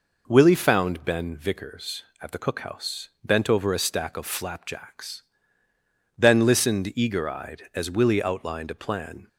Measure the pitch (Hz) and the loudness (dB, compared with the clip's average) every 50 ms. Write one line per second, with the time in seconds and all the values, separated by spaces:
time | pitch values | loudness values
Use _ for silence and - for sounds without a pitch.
0 | _ _ _ _ _ - 117 127 147 170 180 - - 147 117 98 92 90 87 - | _ _ _ _ _ 6 8 8 8 8 6 6 4 2 4 4 2 0 -4 -4
1 | - - 85 82 85 85 82 78 76 98 95 - - - - - - - - - | -4 -4 -4 -4 -6 -8 -10 -6 -6 -6 -6 -6 -10 -16 -16 -16 -14 -14 -14 -14
2 | _ _ _ _ - - - - - 139 - - - - - - - - - - | _ _ _ _ -16 -14 -14 -6 -6 -6 -6 -6 -12 -14 -14 -12 -12 -12 -12 -12
3 | - _ _ _ - - 104 107 107 - 113 101 95 101 92 87 - - - 92 | -16 _ _ _ -2 0 0 2 2 2 0 0 0 -2 -2 -2 -4 -4 -4 -6
4 | 80 80 _ 85 80 - - - 92 90 87 - _ - - - - - _ - | -8 -6 _ -12 -10 -8 -10 -8 -8 -10 -12 -12 _ -14 -14 -14 -16 -20 _ -18
5 | - - - - _ _ _ _ _ _ _ _ _ _ _ _ _ _ _ _ | -16 -16 -16 -16 _ _ _ _ _ _ _ _ _ _ _ _ _ _ _ _
6 | _ _ _ - 110 117 117 113 113 120 123 - - 127 107 98 92 104 - 120 | _ _ _ 4 6 6 8 8 6 4 4 2 2 0 -2 -2 -4 -6 -4 -2
7 | 117 117 101 90 78 76 65 69 73 73 78 - - - _ 92 82 87 90 107 | -2 -2 -2 -4 -4 -4 -8 -10 -12 -14 -16 -18 -20 -10 _ -8 -6 -4 0 2
8 | 123 120 110 101 95 95 92 95 - 85 82 80 80 78 80 _ - - 107 92 | 2 4 2 2 0 -2 -4 -4 -6 -8 -8 -8 -10 -12 -14 _ -6 -6 -6 -6
9 | 78 82 82 - - _ _ | -8 -12 -16 -18 -20 _ _